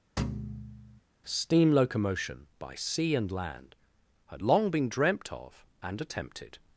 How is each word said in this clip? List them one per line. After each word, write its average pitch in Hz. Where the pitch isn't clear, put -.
Steam 165
locomotion 101
by 67
sea 160
and 104
land, 80
had -
long 180
been 147
dreamt 147
of 64
and 98
attempted. -